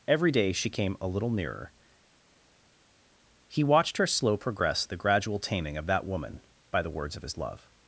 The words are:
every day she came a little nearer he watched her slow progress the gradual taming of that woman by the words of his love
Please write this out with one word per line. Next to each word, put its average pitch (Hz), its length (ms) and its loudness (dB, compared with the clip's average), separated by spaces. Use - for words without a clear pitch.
every 156 240 4
day 104 200 4
she - 180 -2
came 98 300 -2
a 95 80 -4
little 101 220 0
nearer 69 420 -4
he - 160 0
watched 147 340 4
her 190 100 2
slow 107 300 2
progress 90 500 0
the 92 100 -8
gradual 101 420 2
taming 78 380 -4
of 78 100 -6
that 95 180 0
woman 80 360 -6
by 92 100 2
the 80 100 -6
words 76 260 -6
of - 60 -12
his - 140 -10
love 62 320 -10